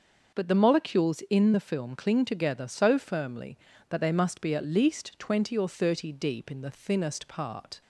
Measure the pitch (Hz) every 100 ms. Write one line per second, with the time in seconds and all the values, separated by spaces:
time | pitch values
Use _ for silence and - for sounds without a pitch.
0 | _ _ _ - 180 190 220 302 - 196
1 | 165 156 - 196 208 202 - 151 120 127
2 | - 233 247 185 160 127 127 - 202 269
3 | - 170 135 120 131 - _ - _ 165
4 | 160 170 180 - 160 147 147 175 285 -
5 | - _ - 214 208 233 185 - 175 165
6 | 160 139 156 113 - 139 135 - - 196
7 | 160 - - - 135 110 - -